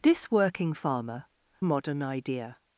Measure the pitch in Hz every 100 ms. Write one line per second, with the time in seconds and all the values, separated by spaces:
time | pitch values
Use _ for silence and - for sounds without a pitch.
0 | 302 339 - 220 196 - 170 151 151 127
1 | 117 120 - _ _ _ 180 143 156 143
2 | 139 131 135 127 117 - _